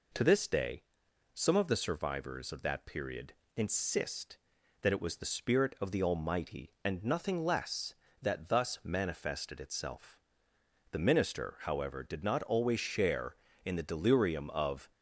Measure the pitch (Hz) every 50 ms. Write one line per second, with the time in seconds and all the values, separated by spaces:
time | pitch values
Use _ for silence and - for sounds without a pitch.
0 | _ _ - - 117 139 196 - - - - 76 64 62 64 - _ _ _ _
1 | _ _ _ _ _ _ _ - - - 170 202 196 160 117 - - - 85 78
2 | 82 73 69 69 65 67 65 65 65 - - 69 - 76 69 67 _ - - 76
3 | 69 65 64 60 69 - - _ _ _ _ - 110 104 - - - - - -
4 | - - - - - _ - _ _ _ _ _ _ _ _ _ - 101 98 92
5 | 87 85 - - - - - - _ - 120 131 135 131 - - 101 95 95 98
6 | 92 87 87 82 78 80 87 90 80 - - - - - _ _ _ 98 95 90
7 | 98 117 151 175 - 202 185 170 160 175 170 107 - - - - - - - _
8 | _ _ _ _ - 104 95 90 82 - 113 120 123 - - - - 85 85 92
9 | 98 90 80 - - 73 71 - - - 76 71 69 - - - - 67 62 -
10 | - - - _ _ _ _ _ _ _ _ _ _ _ _ _ _ _ - 80
11 | 80 110 156 160 - - - - 58 50 - - - 85 76 71 69 69 67 67
12 | 71 - 85 78 85 104 117 - - - 113 113 120 120 120 107 - - - -
13 | 101 85 73 64 62 64 - _ _ _ _ _ _ 95 92 85 76 - 85 78
14 | 85 113 135 131 107 90 78 73 73 73 73 78 76 71 71 69 - - _ _